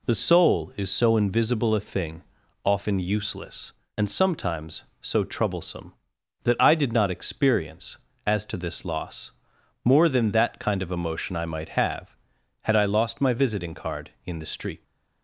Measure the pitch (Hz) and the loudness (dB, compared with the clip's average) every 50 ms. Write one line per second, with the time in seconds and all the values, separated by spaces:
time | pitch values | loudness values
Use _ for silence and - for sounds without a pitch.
0 | _ - 117 - - - 165 175 180 139 101 85 80 - - - 98 92 - - | _ 0 0 0 2 4 4 6 6 4 4 2 -2 -6 -6 -4 -4 -2 0 2
1 | 120 113 113 110 104 98 92 117 113 110 120 110 113 113 110 104 - - - 98 | 4 4 4 4 2 2 2 0 2 2 0 0 2 2 2 0 -2 -2 -4 -2
2 | 87 78 80 80 - _ _ _ _ _ _ _ _ 101 101 95 - 110 101 95 | -2 -2 -6 -12 -16 _ _ _ _ _ _ _ _ 0 0 2 0 -2 0 0
3 | 90 87 101 104 - - - 90 87 - - - - - _ _ _ _ _ - | 0 0 -2 -2 -2 -4 -8 -8 -10 -10 -12 -12 -14 -14 _ _ _ _ _ -2
4 | 107 101 - - 185 190 165 - - 92 82 78 80 80 - - - _ _ _ | -2 0 2 2 2 2 0 0 -2 -2 -2 -2 -6 -10 -12 -12 -14 _ _ _
5 | - - - 110 98 - - - 113 98 87 87 - - - - - - _ _ | -10 -2 0 0 0 -2 -2 -2 -2 0 0 -4 -8 -8 -12 -12 -14 -16 _ _
6 | _ _ _ _ _ _ _ _ _ 120 120 - 127 139 165 160 147 120 113 117 | _ _ _ _ _ _ _ _ _ 0 2 6 6 4 6 4 0 2 2 2
7 | 104 92 90 - - - - _ 143 139 123 95 78 73 78 80 - - - - | 2 2 0 -4 -8 -12 -2 _ 2 4 4 2 0 -4 -12 -14 -16 -16 -16 -18
8 | _ _ _ _ _ 104 107 104 - - - 90 87 85 - - - 90 80 78 | _ _ _ _ _ 0 0 0 -2 -4 -6 -4 -4 -4 -6 -6 -6 -4 -4 -4
9 | 78 - - - - - _ _ _ _ _ _ _ _ _ _ _ 123 131 151 | -4 -8 -12 -14 -16 -16 _ _ _ _ _ _ _ _ _ _ _ 4 4 6
10 | 170 160 131 127 117 107 95 - 117 - - _ - 110 101 95 92 85 90 87 | 4 4 2 2 2 2 2 2 0 0 -2 _ -2 -2 -2 -2 -2 -4 -4 -2
11 | 85 82 80 78 - - 92 85 82 82 80 80 80 - - 127 120 90 76 - | -2 -2 -4 -4 -6 -4 -4 -4 -4 -4 -4 -6 -8 -4 -2 -2 0 0 -2 -6
12 | - - _ _ _ _ _ _ _ _ _ _ _ - 107 107 104 101 101 107 | -10 -16 _ _ _ _ _ _ _ _ _ _ _ 0 2 2 2 2 2 2
13 | 117 113 - - 139 131 120 117 139 117 107 95 85 85 80 - - 82 76 73 | 2 0 -2 -2 0 0 2 2 0 0 0 -4 -4 -6 -8 -8 -6 -6 -6 -6
14 | 76 - _ _ _ 95 85 80 78 - - - - 101 82 - _ _ _ _ | -8 -12 _ _ _ -6 -6 -6 -6 -8 -10 -8 -6 -8 -8 -8 _ _ _ _
15 | _ _ _ _ | _ _ _ _